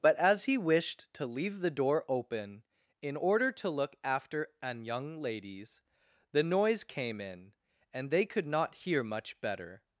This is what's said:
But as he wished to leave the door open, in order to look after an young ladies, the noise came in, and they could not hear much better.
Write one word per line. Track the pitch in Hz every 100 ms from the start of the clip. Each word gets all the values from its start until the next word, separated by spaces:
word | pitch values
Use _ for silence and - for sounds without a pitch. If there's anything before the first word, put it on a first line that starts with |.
But | 190 147
as | 175 202
he | - 269
wished | 165 165 170 - -
to | -
leave | 131 120 190 202
the | 175
door | 139 135 147 -
open, | 131 120 113 101 101 _ _ _ _
in | 147
order | 143 175 214 262
to | - 196
look | 143 143 -
after | 135 135 - 151 151 _
an | 131 117
young | 113 120 143 160
ladies, | 135 110 98 95 104 - _ _ _ _ _
the | 147
noise | 160 185 214 226
came | - - 123 107
in, | 98 90 95 _ _ _ _
and | 127 135
they | 165
could | 202 226 147
not | 151 160
hear | - 185 156
much | 110 107 - -
better. | 110 95 87 95 _ _